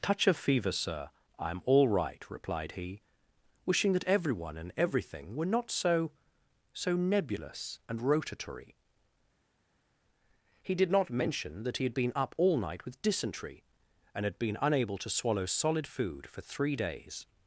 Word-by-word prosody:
"Touch 200 0 +3
of 190 - +7
fever, 130 -9 +2
sir. - - -3 0.3
I'm 85 +2 -5
all 135 +1 +8
right," 105 -4 -1
replied - - -5
he, 90 +3 -9 0.6
wishing 190 +2 +4
that 180 - +1
everyone 130 - +1
and 85 +2 -10
everything 110 - -1
were 160 +3 -1
not 235 +5 0
so 165 -5 +2 0.6
so 180 -1 0
nebulous 180 -2 -1
and 115 0 -4
rotatory. 145 - -2 1.8
He 185 - -1
did 185 -1 +3
not 195 -1 +4
mention 120 -3 -2
that 125 - -2
he 130 - -1
had 125 -2 -1
been 125 -1 +1
up 135 -2 -1
all 175 -2 +5
night 90 -5 -5
with 125 - -12
dysentery, 210 -3 -2 0.5
and 100 - -3
had 105 -4 -2
been 110 -2 -2
unable 130 -9 +2
to - - -6
swallow 105 -6 +1
solid 155 - +1
food 70 -1 -5
for - - -12
three 145 0 -2
days. - - -5
135 Hz, 155 wpm, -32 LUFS, -, 1.8 s, all